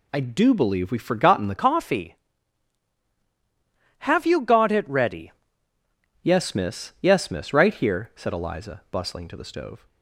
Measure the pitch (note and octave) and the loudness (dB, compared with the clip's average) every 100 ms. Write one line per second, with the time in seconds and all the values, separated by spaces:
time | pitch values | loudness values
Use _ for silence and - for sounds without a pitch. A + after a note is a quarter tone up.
0 | _ C#3+ B2 A#2 B3 A3 A2 F#2+ F2+ A#2+ | _ -6 -4 2 4 4 2 0 -2 -4
1 | - A2 D#3+ G3 G2+ G2 C4 E4 - A#2 | -4 4 4 4 0 0 0 0 -2 -6
2 | E2+ _ _ _ _ _ _ _ _ _ | -6 _ _ _ _ _ _ _ _ _
3 | _ _ _ _ _ _ _ _ _ _ | _ _ _ _ _ _ _ _ _ _
4 | - E4 E4 F4 A#3+ A3+ A3 G#3 C3+ C#3 | 0 0 2 0 4 4 6 0 0 0
5 | A#2 F2 D#2+ _ _ _ _ _ _ _ | 0 -2 -16 _ _ _ _ _ _ _
6 | _ _ D#3 F3+ - A2 F2+ - - _ | _ _ 0 0 0 -4 -6 -8 -18 _
7 | E3+ F#3+ - D#2 - C#3 F#3+ - A2+ F2+ | 2 2 0 -10 -2 2 2 2 -2 -2
8 | A2+ - G#2+ F2+ E2+ E2 G2 - _ F#2+ | -8 -10 -8 -6 -8 -10 -12 -18 _ -8
9 | F2+ - E2+ - - - A#1 - _ _ | -8 -10 -14 -14 -14 -12 -14 -16 _ _